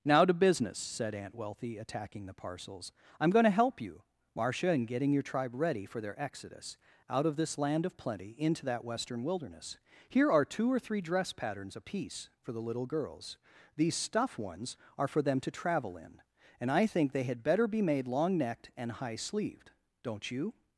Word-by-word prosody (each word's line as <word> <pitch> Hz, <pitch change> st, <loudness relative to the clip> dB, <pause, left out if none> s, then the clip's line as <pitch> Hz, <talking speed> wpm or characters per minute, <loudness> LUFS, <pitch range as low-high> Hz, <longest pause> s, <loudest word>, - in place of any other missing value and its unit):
"Now 150 Hz, +4 st, +9 dB
to 185 Hz, -, +6 dB
business," 170 Hz, -, +4 dB
said 110 Hz, -3 st, -3 dB
Aunt 100 Hz, -2 st, -9 dB
Wealthy 105 Hz, +2 st, -7 dB
attacking 105 Hz, -1 st, -9 dB
the 95 Hz, -, -13 dB
parcels. 90 Hz, +1 st, -10 dB, 0.3 s
"I'm 155 Hz, -, +5 dB
going 230 Hz, +5 st, +8 dB
to 220 Hz, -, +9 dB
help 235 Hz, +6 st, +4 dB
you, -, -, -10 dB, 0.3 s
Marcia, 180 Hz, 0 st, +1 dB
in 130 Hz, -9 st, +3 dB
getting 125 Hz, +4 st, 0 dB
your 140 Hz, -1 st, +3 dB
tribe 130 Hz, -2 st, -3 dB
ready 150 Hz, -6 st, -1 dB
for 115 Hz, -, -8 dB
their 105 Hz, -3 st, -7 dB
exodus -, -, -9 dB, 0.3 s
out 135 Hz, +4 st, +1 dB
of 160 Hz, -2 st, +2 dB
this 160 Hz, 0 st, -1 dB
land 150 Hz, +4 st, +1 dB
of 180 Hz, -1 st, -4 dB
plenty 105 Hz, +3 st, -7 dB
into 160 Hz, -1 st, +1 dB
that 120 Hz, -3 st, -2 dB
western 120 Hz, +1 st, -5 dB
wilderness. 185 Hz, +3 st, -5 dB, 0.3 s
Here 285 Hz, +3 st, +5 dB
are -, -, +7 dB
two 230 Hz, +4 st, 0 dB
or 255 Hz, -, +3 dB
three 215 Hz, -2 st, -3 dB
dress 185 Hz, +1 st, 0 dB
patterns 100 Hz, -2 st, -7 dB
apiece -, -, -7 dB
for -, -, -9 dB
the 115 Hz, -, -6 dB
little 115 Hz, +2 st, -4 dB
girls. 155 Hz, +4 st, -5 dB, 0.4 s
These 155 Hz, +1 st, +3 dB
stuff 225 Hz, -, 0 dB
ones 105 Hz, +4 st, -7 dB, 0.2 s
are 140 Hz, -, +1 dB
for 155 Hz, -, +2 dB
them 140 Hz, -2 st, +2 dB
to -, -, -4 dB
travel 150 Hz, -, -1 dB
in, 80 Hz, -, -19 dB, 0.4 s
and 125 Hz, +2 st, 0 dB
I 220 Hz, +9 st, +6 dB
think 160 Hz, -9 st, +2 dB
they 135 Hz, -2 st, -1 dB
had 120 Hz, -3 st, -4 dB
better 230 Hz, +10 st, +5 dB
be 220 Hz, 0 st, 0 dB
made 145 Hz, -9 st, +2 dB
long 160 Hz, +9 st, +2 dB
necked 115 Hz, -7 st, -3 dB
and 120 Hz, -1 st, -5 dB
high 115 Hz, -1 st, -6 dB
sleeved. 210 Hz, -, -5 dB, 0.3 s
Don't 105 Hz, +2 st, -6 dB
you?" 145 Hz, -, -3 dB
135 Hz, 200 wpm, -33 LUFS, 115-170 Hz, 0.4 s, Now